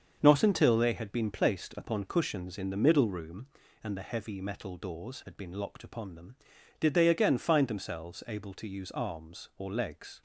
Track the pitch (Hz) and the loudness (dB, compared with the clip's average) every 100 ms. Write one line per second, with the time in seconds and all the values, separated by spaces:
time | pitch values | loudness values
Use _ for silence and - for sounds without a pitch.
0 | _ _ 147 143 214 - 139 113 120 104 | _ _ 8 8 4 6 6 6 2 0
1 | 107 120 107 - 151 95 - - - 107 | -4 -2 -2 2 0 0 -8 -12 -4 -4
2 | 98 170 - 98 90 90 95 98 131 160 | 0 -2 -2 -6 -6 -6 -4 2 4 6
3 | 113 90 80 90 131 _ _ _ 110 95 | 2 -2 -8 -12 -14 _ _ _ -8 -6
4 | 90 113 104 98 95 98 98 90 95 85 | -4 -6 -6 -6 -6 -6 -10 -8 -8 -6
5 | 101 139 - 85 90 95 101 - - - | -10 -12 -14 -12 -8 -6 -6 -8 -12 -10
6 | 101 82 90 - _ - - _ 156 156 | -10 -12 -16 -20 _ -20 -20 _ 0 4
7 | 170 170 208 127 - 156 135 104 - 85 | 4 4 4 4 4 4 2 -2 -4 -8
8 | 85 - - 104 98 92 107 98 92 - | -8 -10 -6 -6 -6 -8 -8 -8 -6 -4
9 | 110 80 80 85 - _ 98 107 95 76 | -4 -6 -10 -16 -18 _ -4 -2 -4 -6
10 | - - | -18 -18